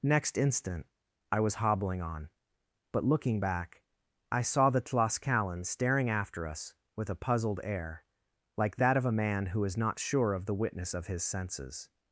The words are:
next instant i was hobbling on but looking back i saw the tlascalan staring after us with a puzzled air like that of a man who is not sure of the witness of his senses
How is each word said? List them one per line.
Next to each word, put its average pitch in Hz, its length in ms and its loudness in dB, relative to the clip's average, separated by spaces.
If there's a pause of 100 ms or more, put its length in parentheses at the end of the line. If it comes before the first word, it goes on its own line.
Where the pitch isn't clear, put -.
next 151 320 2
instant 101 520 0 (420)
i 107 100 2
was 107 160 2
hobbling 101 440 0
on 80 300 -6 (640)
but 92 120 0
looking 123 380 2
back 90 420 -4 (500)
i 120 120 0
saw 135 260 4
the 127 100 4
tlascalan 110 880 0
staring 127 420 0
after 101 380 -2
us - 300 -10 (200)
with 110 140 -4
a 92 60 -2
puzzled 113 480 0
air 85 400 -6 (520)
like 107 200 0
that 127 200 4
of 131 100 2
a 120 60 2
man 104 360 2
who 101 160 0
is 95 120 -2
not 113 220 0
sure 117 360 2
of 92 120 -4
the 104 80 -2
witness 98 400 -2
of 87 140 -4
his 90 160 -4
senses 85 680 -8 (220)